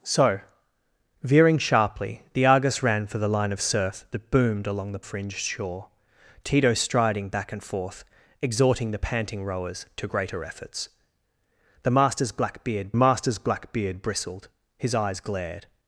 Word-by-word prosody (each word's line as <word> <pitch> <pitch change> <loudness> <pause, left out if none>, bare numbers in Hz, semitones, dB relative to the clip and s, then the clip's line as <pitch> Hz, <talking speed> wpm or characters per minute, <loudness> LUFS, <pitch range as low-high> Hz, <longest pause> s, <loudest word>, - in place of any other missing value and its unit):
So, 95 - +4 0.8
veering 155 +3 +7
sharply, 105 -5 +1
the 130 0 +3
Argus 135 -1 +6
ran 105 -5 +2
for 105 +2 -6
the 105 - 0
line 105 -1 0
of 100 0 -5
surf 95 -3 0
that 115 0 -9
boomed 115 -6 +3
along 100 0 -5
the 100 - -10
fringed 100 -2 -8
shore, 95 -3 -5 0.5
Tito 135 -4 +4
striding 110 -4 +1
back 100 0 -5
and 105 -1 -8
forth, 95 -1 -7 0.4
exhorting 125 -2 +2
the 105 - -4
panting 105 -3 -4
rowers 90 -2 -6
to - - -5
greater - - -3
efforts. - - -8 0.9
The 125 - +2
master's 135 -3 +3
black - - -4
beard 100 -5 -4
master's 130 -2 +4
black - - -3
beard 95 -5 -4
bristled, 100 -3 -5 0.3
his 125 -1 -2
eyes 100 -4 -1
glared. 90 -3 -7
105 Hz, 150 wpm, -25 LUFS, 100-125 Hz, 0.9 s, veering